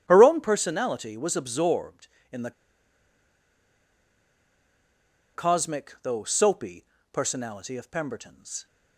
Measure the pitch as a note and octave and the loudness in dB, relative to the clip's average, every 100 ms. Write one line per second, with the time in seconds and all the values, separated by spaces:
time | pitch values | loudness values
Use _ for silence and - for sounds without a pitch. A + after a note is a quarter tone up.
0 | - F#3 B3+ E4 - G#3 F3+ E3 A#3+ B2 | 6 10 10 8 -2 -2 -2 -4 -4 -6
1 | A#2 G#2+ D#3+ E3+ B2+ A#2+ E3+ A#2+ E2 - | -10 -8 -6 -6 -6 -2 0 0 -4 -18
2 | - _ _ B2 A#2+ _ _ _ _ _ | -20 _ _ -12 -12 _ _ _ _ _
3 | _ _ _ _ _ _ _ _ _ _ | _ _ _ _ _ _ _ _ _ _
4 | _ _ _ _ _ _ _ _ _ _ | _ _ _ _ _ _ _ _ _ _
5 | _ _ _ - E3+ F3 - D3 - - | _ _ _ -4 0 0 -2 -6 -10 -12
6 | B2+ A#2 G2+ - G#3 F3+ G2 F2 _ _ | -6 -6 -4 2 2 2 -10 -14 _ _
7 | _ - C3 C3+ A#2 G#2 F#2+ B2+ - E3+ | _ -6 -4 -6 -10 -12 -12 -12 -10 -10
8 | D3 A2+ G2 C#2 - - - _ _ | -8 -10 -16 -20 -16 -16 -16 _ _